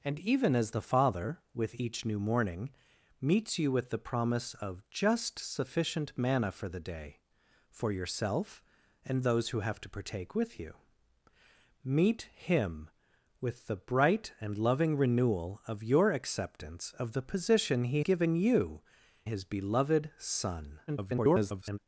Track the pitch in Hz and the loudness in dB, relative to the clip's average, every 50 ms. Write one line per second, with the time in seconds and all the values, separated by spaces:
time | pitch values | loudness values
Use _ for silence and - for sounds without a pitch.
0 | - 143 147 147 180 214 262 262 262 180 127 120 113 107 - 113 - - - 127 | -4 -4 -6 -4 0 0 2 2 4 4 4 4 2 0 -2 -6 -2 2 4 4
1 | 139 131 92 87 107 113 165 - _ _ _ 123 113 107 - 120 123 113 - - | 4 4 2 0 -4 -6 -6 -8 _ _ _ -4 -4 -4 -2 -6 -6 -6 -6 -4
2 | - 113 107 104 101 107 113 120 113 95 82 87 110 143 - _ _ _ _ _ | -4 -2 -2 0 0 2 2 2 2 0 -2 -6 -8 -10 -12 _ _ _ _ _
3 | _ _ _ _ - 139 180 226 220 - - - 156 139 131 127 123 - 120 110 | _ _ _ _ 2 2 2 2 2 -2 -2 0 0 2 2 0 0 0 -6 -6
4 | - - - 120 117 117 120 120 - - - - 107 98 90 92 - _ - - | -4 -4 -2 0 0 2 0 0 -2 -6 -10 -8 -8 -8 -8 -10 -14 _ -4 0
5 | 190 208 233 226 - - _ - - - - - 131 - - 170 165 - - 165 | 2 2 2 2 -2 -8 _ -10 -12 -8 -4 -4 -6 -2 -2 -2 -2 0 -2 -4
6 | 151 - - - 123 127 135 127 110 98 - - - 92 82 92 80 - 85 80 | -4 -4 -2 -2 0 2 2 2 0 -2 -2 -6 -8 -8 -8 -8 -8 -8 -10 -10
7 | 76 73 - _ _ _ _ _ _ _ _ _ _ _ _ - - 110 101 92 | -10 -14 -16 _ _ _ _ _ _ _ _ _ _ _ _ -4 -2 -2 0 -2
8 | 90 - - - 113 101 104 147 214 - - - _ _ _ _ _ _ _ _ | -4 -6 -4 -2 -2 0 0 -2 -2 -4 -10 -20 _ _ _ _ _ _ _ _
9 | _ - 131 131 127 127 117 117 113 - - 110 95 110 101 - - - - 104 | _ -2 -2 0 2 2 2 2 0 0 -2 -2 -2 -2 -4 -6 -10 -12 -10 -10
10 | 92 - - 98 90 - - 214 233 226 - - 82 73 - - _ _ _ _ | -8 -6 -6 -6 -8 -4 -2 -2 -2 -2 -4 -12 -12 -12 -14 -18 _ _ _ _
11 | _ _ _ _ _ - _ _ _ _ _ _ _ _ _ _ - 131 135 151 | _ _ _ _ _ -20 _ _ _ _ _ _ _ _ _ _ -4 0 4 6
12 | 175 214 233 - - - _ - - - 180 147 104 87 82 78 78 - _ _ | 6 4 4 0 -6 -18 _ -14 -2 2 2 2 2 0 -2 -6 -10 -14 _ _
13 | _ _ _ _ _ _ _ _ - 120 - - - - 110 95 _ - 123 131 | _ _ _ _ _ _ _ _ -6 -6 -6 -6 -6 -6 -6 -6 _ -2 4 4
14 | 139 160 202 220 - - - _ 107 104 104 101 110 117 127 139 165 160 151 139 | 6 6 4 2 -2 -10 -12 _ -6 -6 -2 2 2 2 4 4 2 2 4 4
15 | 139 123 120 120 127 120 104 87 82 90 101 - - - 113 104 110 110 131 156 | 4 4 4 4 4 4 2 0 -2 -6 -8 -8 -8 -8 -8 -6 0 4 4 6
16 | 196 214 165 120 - - - - 95 - - - - 78 80 87 - - - - | 6 4 2 0 -4 -4 -4 -4 -4 -6 -8 -14 -12 -12 -12 -12 -12 -14 -8 -6
17 | 131 113 110 131 127 - - 190 170 - 226 220 - - 143 120 123 120 135 147 | -6 -4 -4 -6 -4 -2 -6 -4 2 4 4 4 4 2 0 2 2 0 0 0
18 | 147 - 185 165 170 165 165 170 185 233 254 180 95 78 78 73 _ _ _ _ | 2 2 2 2 2 2 2 2 4 4 4 4 2 0 -6 -12 _ _ _ _
19 | _ _ _ _ _ 110 113 98 92 _ 104 98 95 98 110 123 139 143 160 156 | _ _ _ _ _ -6 -6 -6 -6 _ -6 -4 -2 0 0 0 2 4 2 0
20 | 151 151 - - - - - - - 98 87 82 76 73 73 76 - - 151 131 | 0 -2 -14 -12 -8 -6 -6 -4 -4 -4 -4 -6 -8 -12 -14 -14 -8 -6 -6 -6
21 | 98 95 123 123 110 135 170 208 104 95 104 95 - - 101 101 _ | -4 -2 -2 -2 2 2 2 2 2 0 -4 -8 -8 -8 -8 -8 _